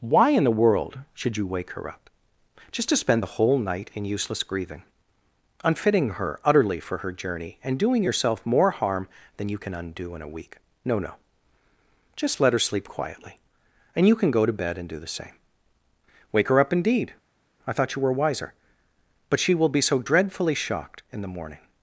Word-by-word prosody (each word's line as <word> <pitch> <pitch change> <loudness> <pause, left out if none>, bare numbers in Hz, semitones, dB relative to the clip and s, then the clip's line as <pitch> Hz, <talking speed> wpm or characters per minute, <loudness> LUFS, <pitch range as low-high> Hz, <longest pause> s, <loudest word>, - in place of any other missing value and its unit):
Why 225 - +6
in 270 - +4
the 115 -3 +3
world 115 +3 +3
should 120 -4 -4
you 105 - -1
wake 90 -1 -6
her - - -9
up, - - -15 0.6
just 235 +2 -3
to 305 - +5
spend 115 - +3
the 95 -5 -5
whole 130 +5 +4
night 95 -3 -4
in 105 -1 -6
useless 105 +2 -2
grieving? 95 -2 -7 0.8
unfitting 165 - +2
her 95 - -5
utterly - - +5
for - - -7
her 95 - -6
journey, 90 -2 -8
and 130 0 -3
doing 235 +1 +3
yourself 115 - 0
more 160 +11 +5
harm 95 - -3 0.3
than 100 0 -5
you 105 0 -5
can 100 -2 -9
undo 85 +1 -10
in 80 - -11
a 75 - -12
week. 80 +1 -14 0.3
No, - - 0
no; - - -8 1.0
just 290 -2 -1
let 130 -3 +5
her 120 - +2
sleep 100 +1 +1
quietly, - - -10 0.6
and 180 +4 +5
you 225 - +8
can 200 -8 +2
go 110 -3 +3
to 115 - +1
bed 90 -3 -4
and 85 -1 -10
do 80 -2 -10
the 80 - -14
same. - - -7 1.0
Wake 105 -1 +3
her 130 +1 +6
up, 140 - +2
indeed! 215 +5 +1 0.5
I - - -2
thought - - -1
you - - -4
were 135 -1 +2
wiser." 140 -2 -1 0.8
"But - - +2
she 185 - +4
will 160 -2 +4
be 145 -1 +1
so 135 -1 +4
dreadfully 180 +2 +2
shocked 135 - -5
in - - -8
the 95 -2 -9
morning!" 80 -3 -11
115 Hz, 200 wpm, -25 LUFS, -, 1.0 s, you